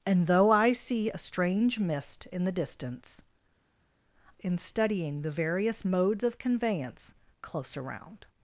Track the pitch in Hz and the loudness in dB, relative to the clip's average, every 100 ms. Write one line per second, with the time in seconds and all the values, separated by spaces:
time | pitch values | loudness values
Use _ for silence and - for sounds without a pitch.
0 | - 185 170 180 208 214 233 247 - 240 | 4 2 6 6 8 6 4 2 -2 -2
1 | 214 - - - 180 190 240 226 185 147 | -2 -4 -6 0 0 4 2 2 -2 -2
2 | - - - 180 180 180 143 - 127 123 | -6 -16 -10 -2 -2 0 -4 -6 -8 -8
3 | - - _ _ _ _ _ _ _ _ | -14 -20 _ _ _ _ _ _ _ _
4 | _ _ - _ 185 180 - - 220 202 | _ _ -20 _ -2 -2 -2 0 2 2
5 | 156 147 156 147 160 180 220 214 185 180 | -2 -4 -4 -2 0 0 -2 -2 0 2
6 | 190 214 240 - 247 240 226 185 127 - | 2 2 -2 -2 -2 0 0 -2 -6 -12
7 | - _ _ _ - 156 127 143 131 117 | -20 _ _ _ -8 -8 -6 -8 -8 -10
8 | - 208 - _ | -14 -20 -20 _